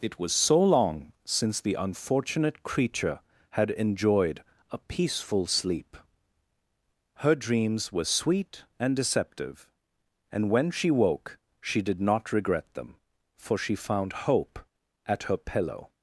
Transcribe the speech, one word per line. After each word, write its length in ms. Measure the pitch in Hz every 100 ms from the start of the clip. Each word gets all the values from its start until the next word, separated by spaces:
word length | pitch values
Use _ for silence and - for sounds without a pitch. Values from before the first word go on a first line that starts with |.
It 160 | 110 -
was 160 | 85
so 260 | - - 156
long 540 | 196 143 98 78 69 _
since 360 | - - 113 107
the 140 | 104
unfortunate 880 | 95 95 90 - 135 131 160 151 -
creature 560 | - - 123 - 87 71 _ _ _
had 200 | - 107
enjoyed 720 | 104 107 95 104 101 87 73 _ _ _
a 80 | -
peaceful 680 | - - 180 - - 101
sleep! 520 | 90 - 92 85 - - _ _ _ _ _ _ _ _ _ _ _ -
Her 180 | 143
dreams 560 | 156 120 117 110 110 -
were 140 | 92
sweet 580 | 80 - 151 190 190 - - _
and 160 | 127
deceptive, 760 | 135 123 120 90 - 67 69 - _ _ _ _ _ _
and 180 | 104 107
when 220 | 113 165
she 180 | - 175
woke 480 | 135 98 73 - - _ _
she 200 | - 113
did 180 | 98 90
not 320 | 98 110 -
regret 420 | 107 95 85 -
them, 200 | 62 60 - _ _ _ _
for 200 | - 104
she 180 | -
found 380 | 101 - 104 95
hope 480 | - - 123 - - - _ _ _
at 200 | - 101
her 120 | - 95
pillow. 520 | - 117 82 53 - _